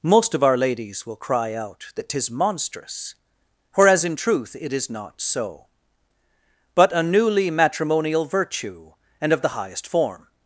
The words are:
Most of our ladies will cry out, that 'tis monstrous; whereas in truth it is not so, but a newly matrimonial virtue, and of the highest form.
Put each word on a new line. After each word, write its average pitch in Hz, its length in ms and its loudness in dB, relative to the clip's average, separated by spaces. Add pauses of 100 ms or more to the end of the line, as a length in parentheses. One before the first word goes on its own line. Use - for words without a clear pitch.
Most 208 300 4
of 139 100 2
our 131 140 4
ladies 117 480 -4
will 110 100 -10
cry 117 380 -4
out, 107 320 -10 (100)
that - 140 -8
'tis 117 220 -6
monstrous; - 840 -6 (600)
whereas 190 280 6
in 170 120 -2
truth 147 440 -2
it 139 140 -6
is 131 160 -4
not 107 320 -12
so, 101 460 -6 (1040)
but 185 180 8
a 170 120 0
newly 196 480 2
matrimonial 156 760 0
virtue, 101 680 -6 (260)
and 151 140 2
of 147 80 2
the 160 80 0
highest 95 380 -8
form. 139 420 -2 (180)